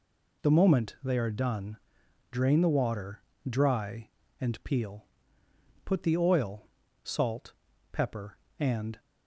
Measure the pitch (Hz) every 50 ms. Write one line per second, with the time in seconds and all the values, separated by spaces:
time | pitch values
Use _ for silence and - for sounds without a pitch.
0 | _ _ _ _ _ _ _ _ - 151 151 160 190 196 151 123 113 - - _
1 | - 131 127 123 117 113 107 104 131 127 113 104 98 104 107 - _ _ _ _
2 | _ _ _ _ _ _ - 123 131 131 147 156 175 170 147 143 127 117 117 107
3 | 95 98 104 - _ _ _ _ _ 131 113 131 143 139 127 113 104 101 107 113
4 | 110 _ _ _ _ _ _ _ 135 120 113 - _ - 147 123 110 101 98 107
5 | _ _ _ _ _ _ _ _ _ _ _ _ _ _ _ _ _ - 190 180
6 | - 170 160 175 170 175 185 156 113 98 101 107 - _ _ _ _ _ _ _
7 | _ - - - 135 117 110 107 _ - _ _ _ _ _ _ _ _ - -
8 | 135 - - 110 101 101 - _ _ _ _ - 151 135 120 110 107 110 110 -
9 | _ _ _ _ _